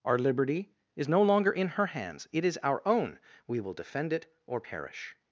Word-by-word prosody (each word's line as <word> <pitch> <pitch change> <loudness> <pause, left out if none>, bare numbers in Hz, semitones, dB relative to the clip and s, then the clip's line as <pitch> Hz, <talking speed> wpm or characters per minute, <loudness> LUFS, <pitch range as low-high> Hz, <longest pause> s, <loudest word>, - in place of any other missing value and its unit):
Our 125 -1 +4
liberty 135 +8 +1 0.2
is 145 - -3
no 175 +6 +6
longer 205 -1 +6
in 190 -2 0
her 205 +3 +1
hands; 160 -7 -8
it 160 +1 0
is 180 -2 +2
our 140 -1 +1
own! 220 +2 +2 0.3
We 120 0 -2
will 95 -4 -7
defend 155 +4 -4
it 160 0 -4
or 120 -2 -4
perish." - - -10
160 Hz, 205 wpm, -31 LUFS, 135-190 Hz, 0.3 s, no